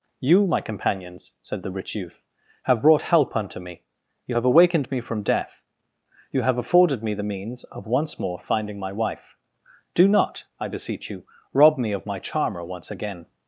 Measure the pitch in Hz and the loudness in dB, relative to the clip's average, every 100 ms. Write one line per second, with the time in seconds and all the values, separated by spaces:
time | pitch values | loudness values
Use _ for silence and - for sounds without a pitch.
0 | _ _ 131 185 196 123 - 101 113 95 | _ _ 4 4 4 0 -2 -2 -2 -2
1 | 90 90 - _ - 101 92 92 - 107 | -8 -12 -16 _ -8 -6 -4 -6 -6 -6
2 | 87 - _ _ _ _ - 120 143 151 | -8 -12 _ _ _ _ 0 2 4 4
3 | - 170 135 113 95 101 90 87 _ _ | 4 2 2 -2 -4 -8 -10 -12 _ _
4 | _ _ - 117 123 139 175 165 123 127 | _ _ -4 0 4 6 6 2 -2 -6
5 | - 110 104 110 - _ _ _ _ _ | -4 -2 0 0 -2 _ _ _ _ _
6 | _ _ _ 135 120 123 117 175 180 123 | _ _ _ 0 0 0 2 4 4 2
7 | 110 104 104 98 104 123 - - 101 127 | -2 -2 -4 -4 -6 -10 -10 -12 -2 -2
8 | 160 - 98 87 - 110 107 101 95 101 | -2 -6 -6 -6 -4 -4 -2 -6 -6 -4
9 | 107 80 - _ _ _ _ _ _ - | -4 -4 -14 _ _ _ _ _ _ 2
10 | 196 202 127 - - _ 107 107 - 101 | 4 4 0 -6 -18 _ -6 -6 -6 -6
11 | - 98 - _ _ 135 156 135 113 101 | -8 -12 -12 _ _ 6 6 6 -2 -2
12 | 104 98 - 160 139 90 85 90 - 98 | -4 -6 -4 -2 -2 -4 -8 -8 -8 -6
13 | 107 90 80 _ | -6 -8 -14 _